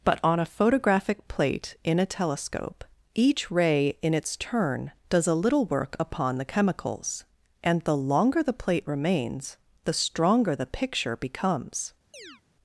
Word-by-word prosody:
But -, -, +3 dB
on 165 Hz, +1 st, +4 dB
a 165 Hz, -, +1 dB
photographic 210 Hz, -2 st, +2 dB
plate 145 Hz, -4 st, -2 dB
in 165 Hz, +1 st, +2 dB
a 185 Hz, -, +4 dB
telescope, 175 Hz, -7 st, -5 dB, 0.3 s
each 275 Hz, +2 st, +3 dB
ray 155 Hz, -5 st, +3 dB
in 160 Hz, -1 st, +1 dB
its 155 Hz, -2 st, -1 dB
turn 190 Hz, -, -2 dB, 0.2 s
does 175 Hz, -1 st, +3 dB
a 165 Hz, -, +4 dB
little 245 Hz, -, +3 dB
work 140 Hz, -6 st, -3 dB
upon 130 Hz, -5 st, -2 dB
the 135 Hz, -, -4 dB
chemicals, 195 Hz, +2 st, -2 dB, 0.4 s
and 170 Hz, -1 st, +2 dB
the 155 Hz, -3 st, +1 dB
longer 185 Hz, -, +3 dB
the 265 Hz, -5 st, 0 dB
plate 185 Hz, -7 st, -2 dB
remains, 145 Hz, -3 st, -2 dB, 0.3 s
the 165 Hz, -, 0 dB
stronger 170 Hz, +3 st, +3 dB
the 130 Hz, -, -4 dB
picture 195 Hz, -, -3 dB
becomes. 135 Hz, -, -3 dB
170 Hz, 145 wpm, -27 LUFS, 145-205 Hz, 0.4 s, on